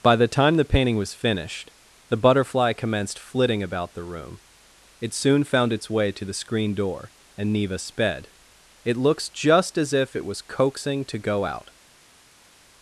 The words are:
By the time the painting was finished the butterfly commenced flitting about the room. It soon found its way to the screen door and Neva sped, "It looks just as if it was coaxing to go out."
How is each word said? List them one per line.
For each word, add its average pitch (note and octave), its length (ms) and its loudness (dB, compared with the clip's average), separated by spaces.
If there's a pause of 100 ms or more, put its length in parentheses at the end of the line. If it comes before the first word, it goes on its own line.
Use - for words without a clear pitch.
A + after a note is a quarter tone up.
By A#2+ 120 6
the A#2 120 4
time C#3+ 280 4
the D#3 100 2
painting B2 320 2
was G2 160 -4
finished - 580 -4 (380)
the A#2 80 0
butterfly B2+ 560 4
commenced G#2+ 440 -4
flitting A#2+ 460 0
about F2 300 -6
the F2 100 -10
room. E2+ 380 -12 (580)
It A2 140 -6
soon C#3+ 300 4
found B2 280 2
its G#2+ 180 -4
way G#2+ 220 2
to G2 140 -10
the F#2+ 80 -8
screen G#2+ 420 -2
door F#2+ 380 -6 (240)
and G#2 160 -2
Neva G2 260 -2
sped, F#2 500 -4 (540)
"It A#2 140 0
looks C#3+ 320 0
just E3 480 2
as C#3+ 160 -2
if C3+ 220 0
it E2+ 100 -6
was G2 160 -8
coaxing C#3 640 -2
to - 120 -8
go G#2 280 -2
out." C#2 280 -8 (1120)